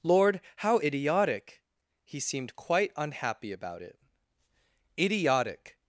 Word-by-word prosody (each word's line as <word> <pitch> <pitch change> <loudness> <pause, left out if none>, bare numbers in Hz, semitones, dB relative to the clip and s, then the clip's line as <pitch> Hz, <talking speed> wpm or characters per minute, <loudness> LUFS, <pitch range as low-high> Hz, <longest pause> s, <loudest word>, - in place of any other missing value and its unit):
Lord, 190 +2 +5 0.2
how 225 +2 +3
idiotic!" 150 +4 0 0.4
He 145 -3 -11
seemed 130 -3 -4
quite 180 +4 +1
unhappy 150 -8 -5
about 90 -2 -10
it: - - -16 1.0
"Idiotic! 165 - +1
150 Hz, 100 wpm, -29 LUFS, 130-195 Hz, 1.0 s, Lord